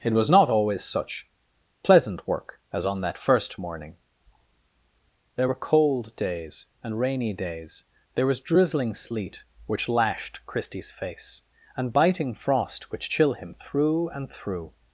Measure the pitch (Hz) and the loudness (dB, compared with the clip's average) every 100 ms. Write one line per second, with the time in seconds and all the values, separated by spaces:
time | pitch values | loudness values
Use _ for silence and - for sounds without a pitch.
0 | 120 110 113 190 143 110 104 98 - - | 2 2 6 6 6 2 2 -2 -2 -4
1 | - - - _ _ _ _ _ - 185 | -4 -12 -14 _ _ _ _ _ 6 6
2 | 117 90 - 85 - - _ 101 92 98 | 6 -6 -4 -4 -4 -20 _ -4 -2 -2
3 | 90 - - 127 - - 87 82 78 90 | -4 -2 2 2 2 -6 -8 -8 -12 -18
4 | _ _ _ _ _ _ _ _ _ _ | _ _ _ _ _ _ _ _ _ _
5 | _ _ _ - 127 - - 156 151 131 | _ _ _ -2 0 -2 2 4 4 0
6 | 113 - 98 85 80 - - _ 117 110 | -4 -4 -2 -2 -6 -10 -12 _ -8 -2
7 | 127 131 117 95 92 82 80 - _ _ | -2 0 -2 -4 -6 -6 -8 -10 _ _
8 | _ - 131 131 - 170 180 151 120 107 | _ 0 0 0 2 4 4 2 0 -2
9 | - 113 95 - - - - 107 - 117 | -2 -4 -6 -10 -18 -18 -4 -4 0 2
10 | 110 - - - - - - 98 - - | 2 -2 -8 -14 -8 -6 -4 -6 -8 -6
11 | 92 87 - - _ _ _ - 127 135 | -10 -6 -8 -8 _ _ _ -6 0 4
12 | 175 180 135 110 - 131 104 - - - | 4 2 -4 -4 0 0 0 -6 -8 -8
13 | - - 147 - 87 76 - 143 151 160 | -4 2 2 2 -10 -14 -4 0 2 2
14 | 165 143 135 - - 92 82 _ _ | -2 -6 -10 -8 -6 -6 -8 _ _